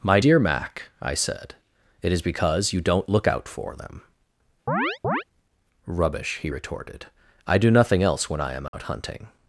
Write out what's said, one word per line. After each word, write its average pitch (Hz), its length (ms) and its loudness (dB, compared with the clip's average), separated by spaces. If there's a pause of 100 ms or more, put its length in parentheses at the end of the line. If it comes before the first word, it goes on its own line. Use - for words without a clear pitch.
"My 98 160 4
dear 147 220 6
Mac," - 520 -2 (100)
I 69 120 -4
said, - 420 -6 (480)
"it 87 100 0
is 85 80 0
because 85 500 0
you 92 80 -2
don't 87 300 2
look 104 180 2
out - 220 0
for - 260 -10
them." - 280 -16 (1800)
"Rubbish," 85 560 -2
he 80 80 -6
retorted; - 580 -10 (400)
"I 95 140 4
do 113 100 6
nothing 113 320 6
else 87 300 0
when 73 100 -2
I 65 140 -4
am 67 100 -10
out - 180 -12
hunting." - 440 -8 (220)